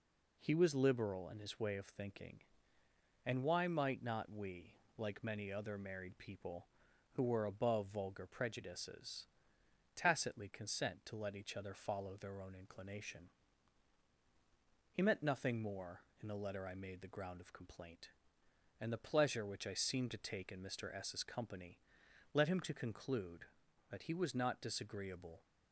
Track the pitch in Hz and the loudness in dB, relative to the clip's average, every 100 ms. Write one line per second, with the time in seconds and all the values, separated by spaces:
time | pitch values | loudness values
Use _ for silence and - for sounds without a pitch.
0 | _ _ _ _ - 156 175 139 135 123 | _ _ _ _ 2 8 8 8 6 8
1 | 104 92 87 107 104 - 107 98 98 - | 2 0 -4 -8 -8 0 0 0 -4 -6
2 | 101 - 90 82 - - _ _ _ _ | -6 -6 -12 -14 -20 -20 _ _ _ _
3 | _ _ 127 127 135 175 175 160 139 117 | _ _ 0 2 4 4 4 4 4 2
4 | 117 110 - 104 98 87 80 - _ - | 0 -2 -2 -4 -4 -6 -12 -20 _ -4
5 | 107 101 110 107 101 101 104 101 98 95 | -4 -2 -4 -2 -2 -4 -4 -6 -4 -6
6 | 92 90 - 98 92 87 - _ - _ | -8 -10 -12 -6 -6 -6 -10 _ -20 _
7 | _ - 123 117 104 101 120 113 98 104 | _ 0 4 4 2 4 6 6 2 -2
8 | 98 98 95 - 120 110 95 87 - - | -2 -4 -10 -2 -2 -2 -8 -8 -8 -8
9 | - - - _ _ _ _ _ _ - | -10 -10 -12 _ _ _ _ _ _ 2
10 | 175 160 - - 101 - 104 - 135 82 | 4 4 0 -4 -10 -8 -4 0 0 -2
11 | - 110 104 98 101 104 98 95 - 101 | -8 -4 -4 -4 -6 -6 -6 -6 -2 -2
12 | 98 98 98 98 95 95 98 - 95 104 | -4 -6 -8 -8 -10 -12 -14 -12 -8 -8
13 | - - 90 _ _ _ _ _ _ _ | -8 -12 -16 _ _ _ _ _ _ _
14 | _ _ _ _ _ _ _ _ _ - | _ _ _ _ _ _ _ _ _ 4
15 | 196 202 147 131 135 117 107 95 90 90 | 6 6 4 4 2 2 0 -2 -6 -10
16 | - _ 110 104 101 98 95 92 95 90 | -16 _ -6 -2 -2 -2 -4 -6 -6 -8
17 | 95 - 92 87 87 - 90 - 85 82 | -8 -6 -6 -8 -12 -14 -14 -12 -12 -14
18 | - _ _ _ - _ _ _ 113 113 | -20 _ _ _ -20 _ _ _ -4 -4
19 | - 151 143 120 104 98 101 92 - 131 | 4 6 8 4 -2 -2 -2 0 2 2
20 | 123 - - 101 92 95 95 - 98 95 | 0 -2 -4 -6 -6 -8 -6 -6 -4 -4
21 | - - - - 113 95 87 - _ - | -4 -6 -4 -4 -4 -6 -10 -16 _ -20
22 | - - - 143 151 185 - - 120 - | -20 -20 0 4 6 4 0 -2 -2 -4
23 | - 127 90 85 - - _ _ _ 101 | 0 0 0 -10 -16 -20 _ _ _ -8
24 | - 170 160 123 123 - 113 - 104 104 | -4 0 0 2 0 0 -4 -4 -4 -4
25 | 98 90 85 82 _ _ _ | -4 -6 -10 -14 _ _ _